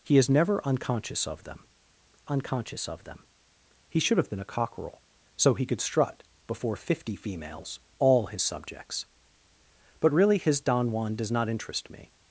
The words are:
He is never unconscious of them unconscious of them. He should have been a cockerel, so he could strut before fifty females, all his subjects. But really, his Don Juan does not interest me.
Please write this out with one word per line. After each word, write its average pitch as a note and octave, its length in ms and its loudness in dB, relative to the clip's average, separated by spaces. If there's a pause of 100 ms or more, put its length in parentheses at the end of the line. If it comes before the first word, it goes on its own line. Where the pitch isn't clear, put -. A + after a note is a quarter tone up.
He C#3+ 140 4
is C3 120 6
never E3 360 4
unconscious A#2+ 600 -2
of D#2 160 -8
them - 220 -14 (640)
unconscious - 600 -4
of D#2+ 160 -10
them. - 220 -16 (640)
He E3 100 0
should A3 180 2
have - 120 0
been G2 100 -6
a G2 60 -8
cockerel, - 560 -6 (340)
so - 180 4
he A2 120 0
could A#2+ 160 -2
strut - 420 0 (220)
before A2+ 300 -4
fifty - 400 -4
females, D#2+ 640 -10 (200)
all C3 280 6
his G2 160 -6
subjects. - 600 -8 (960)
But D#3 140 4
really, G3+ 240 4
his D3 240 2
Don B2 300 2
Juan A2 240 -2
does G#2+ 160 -4
not A#2 180 0
interest - 400 -6
me. - 220 -18 (200)